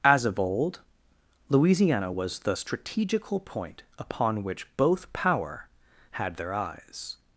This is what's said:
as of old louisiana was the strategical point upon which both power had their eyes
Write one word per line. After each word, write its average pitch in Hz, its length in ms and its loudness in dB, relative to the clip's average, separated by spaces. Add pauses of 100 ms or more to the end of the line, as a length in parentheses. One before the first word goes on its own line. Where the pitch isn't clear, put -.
as 139 220 6
of 104 140 0
old 104 420 -2 (680)
louisiana 143 600 4
was 92 300 -4
the 98 160 0
strategical 208 840 -4
point 92 420 -10 (160)
upon 110 460 -2
which - 320 -8
both 165 360 2
power 117 560 -2 (440)
had 92 240 -4
their 87 160 -6
eyes - 680 -8 (180)